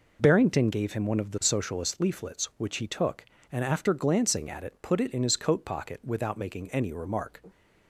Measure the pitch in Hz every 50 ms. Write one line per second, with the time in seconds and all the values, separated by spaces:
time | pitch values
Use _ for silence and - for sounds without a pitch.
0 | _ _ _ - 127 147 165 202 262 - - 143 123 110 - 107 104 104 - 110
1 | 101 104 110 107 104 101 98 101 - - 120 104 95 - 95 90 87 - - -
2 | 170 190 170 - - 87 - - - - _ _ 113 104 - - 117 101 - -
3 | 180 - - - - _ _ _ - _ - 123 127 131 147 - - 208 175 139
4 | - 139 160 226 247 - - 90 76 73 73 73 90 - - _ - - 180 180
5 | 254 254 - 123 123 123 - - - - 165 - - - 87 76 - - - -
6 | - 120 117 110 117 110 107 110 104 92 - 92 92 - - 135 120 87 76 85
7 | 82 90 107 104 - - _ - - - _ _ _ _ _ _ _